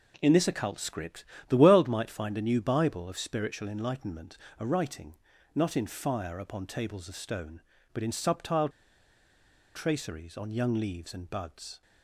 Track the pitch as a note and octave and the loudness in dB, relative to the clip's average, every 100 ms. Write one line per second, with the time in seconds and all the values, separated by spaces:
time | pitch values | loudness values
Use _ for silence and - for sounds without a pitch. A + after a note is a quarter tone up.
0 | _ - D3 E3+ F3+ - G#2 G2 - - | _ 2 6 6 4 -2 -6 -4 -8 -6
1 | E2 - - - - B2+ D#3+ G3 B2 A2 | -8 -12 -20 -20 0 10 10 10 6 0
2 | A2+ - G#2+ G#2 A2 A#2+ G#2 C3+ D#3+ G2 | -2 -6 -4 -2 0 0 2 2 2 -2
3 | F2+ F#2 - A#2 G#2+ - G#2 G#2 A#2+ C3 | -10 -10 -6 -4 -4 -4 -8 -4 -4 -4
4 | G#2 E2 E2 - - - A2 F3+ D#3 - | -8 -10 -14 -20 -20 -8 -2 -2 -2 -8
5 | D2+ - _ _ _ C3+ E3 C#3 G#2 - | -16 -20 _ _ _ -2 0 0 -4 -4
6 | D3 B2 F2+ F2 G2 G#2 F#2+ - A2+ G2+ | -2 -2 -4 -6 -8 -8 -8 -6 -6 -8
7 | E2+ - - G2+ D#2+ D#2+ _ _ _ A#2+ | -12 -14 -6 -6 -6 -14 _ _ _ -6
8 | A2 - - E3 - E3 D3+ _ _ _ | -4 -2 -2 -2 0 0 0 _ _ _
9 | _ _ _ _ _ _ _ - E3 D3+ | _ _ _ _ _ _ _ -6 -2 -2
10 | - D#2+ E2 - G#2+ A2 B2 A2+ G#2+ E2+ | -4 -10 -10 -8 -4 0 2 2 0 -4
11 | E2+ F#2 F2+ G#2 E2+ - - - _ _ | -10 -12 -8 -6 -8 -12 -16 -16 _ _